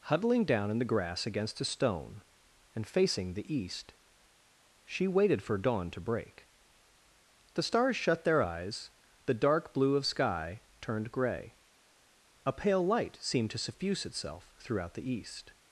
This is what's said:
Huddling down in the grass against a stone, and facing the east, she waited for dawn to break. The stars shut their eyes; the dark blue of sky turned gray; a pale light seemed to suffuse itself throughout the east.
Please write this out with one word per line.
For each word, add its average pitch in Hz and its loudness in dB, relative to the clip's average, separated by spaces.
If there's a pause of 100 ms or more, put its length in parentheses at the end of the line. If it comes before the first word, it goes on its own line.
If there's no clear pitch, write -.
Huddling 226 4
down 104 2
in 110 2
the 123 2
grass 95 0
against 107 -4
a 135 -2
stone, 95 -2 (500)
and 107 -6
facing 101 0
the 104 -6
east, - -6 (920)
she - -2
waited 185 4
for 104 -2
dawn 95 0
to - -10
break. - -6 (1080)
The 165 0
stars 240 2
shut 165 0
their 156 4
eyes; 90 -4 (340)
the 135 2
dark 147 2
blue 135 4
of 139 0
sky 92 -2 (200)
turned 107 -4
gray; 113 -2 (920)
a 135 0
pale 190 2
light 202 0
seemed 113 0
to - -6
suffuse - -4
itself - -12
throughout 90 -4
the 127 -6
east. - -8 (180)